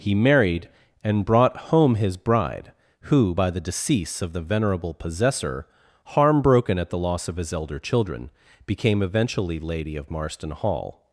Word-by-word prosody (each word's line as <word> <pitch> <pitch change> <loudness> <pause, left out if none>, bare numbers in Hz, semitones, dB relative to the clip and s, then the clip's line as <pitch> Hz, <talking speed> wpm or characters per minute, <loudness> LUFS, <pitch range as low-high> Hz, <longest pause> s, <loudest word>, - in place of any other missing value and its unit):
He 100 0 0
married, 110 - +4 0.4
and 105 -2 0
brought 115 +4 +3
home 160 -6 +6
his 105 -4 -1
bride: 115 +4 -1 0.3
who, 115 - +3
by 95 0 +1
the 90 - -5
decease 80 - -2
of 90 -4 -6
the 90 - -5
venerable 95 -1 -2
possessor, 85 - -2 0.5
harm 145 0 +6
broken 120 -8 +4
at 85 - -4
the - - -5
loss 90 0 -3
of 90 - -6
his 85 -2 -6
elder 75 -3 -6
children, 85 - -2 0.3
became 105 -2 0
eventually 95 -4 -1
lady 80 -1 -7
of 70 - -11
Marston 80 -1 -7
Hall. - - -5
95 Hz, 160 wpm, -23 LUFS, 85-115 Hz, 0.5 s, home